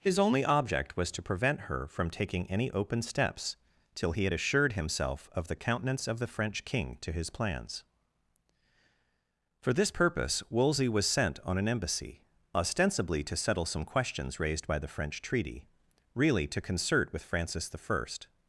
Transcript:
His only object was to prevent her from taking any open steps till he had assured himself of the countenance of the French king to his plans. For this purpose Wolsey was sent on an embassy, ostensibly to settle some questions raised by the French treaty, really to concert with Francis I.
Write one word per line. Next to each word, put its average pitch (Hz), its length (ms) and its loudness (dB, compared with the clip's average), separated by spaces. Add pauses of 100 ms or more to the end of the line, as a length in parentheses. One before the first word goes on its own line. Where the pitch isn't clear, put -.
His 185 160 4
only 139 260 6
object 117 540 2
was 87 140 2
to - 100 -8
prevent 123 480 0
her 65 160 -2
from 85 240 -2
taking 90 400 -2
any 113 220 0
open 110 320 0
steps - 520 -2 (380)
till 85 200 0
he 95 120 0
had 95 100 2
assured 139 420 2
himself 78 600 -2
of 85 140 -4
the 85 80 -4
countenance 123 520 -2
of 117 120 -4
the 120 80 -4
French 107 380 -4
king 65 360 -4
to - 100 -6
his 80 200 -4
plans. 76 520 -4 (1800)
For - 100 4
this 190 180 4
purpose - 640 2
Wolsey 135 380 4
was 104 180 2
sent 101 380 0
on 92 140 0
an 104 100 2
embassy, 95 540 -4 (300)
ostensibly 87 680 2
to 82 140 -4
settle 92 280 0
some 78 200 -2
questions - 560 -4
raised 78 260 -2
by 76 140 0
the 73 80 -8
French - 340 -6
treaty, 78 460 -4 (440)
really 120 360 2
to - 120 -2
concert - 520 0
with 80 100 -6
Francis 85 500 -4
I. 78 280 -2 (480)